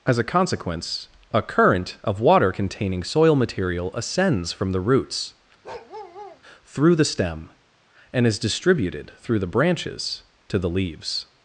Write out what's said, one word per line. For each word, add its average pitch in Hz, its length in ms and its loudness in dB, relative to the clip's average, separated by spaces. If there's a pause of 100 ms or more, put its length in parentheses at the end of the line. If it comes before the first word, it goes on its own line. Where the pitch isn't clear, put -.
As 123 140 2
a 117 60 0
consequence, 110 840 -2 (200)
a - 140 2
"current" 117 600 2
of 101 160 -2
water 127 320 6
containing 95 540 -2
soil 156 320 4
material 92 600 -2
ascends 120 580 0
from 95 180 -2
the 92 80 0
roots, 101 560 0 (1300)
through 160 300 2
the 156 100 2
stem, 82 480 -4 (600)
and 123 120 2
is 113 140 4
distributed 98 800 -2
through 110 220 0
the 90 120 -4
branches - 680 -2 (240)
to 101 140 -2
the 87 100 -2
leaves. 87 560 -4 (200)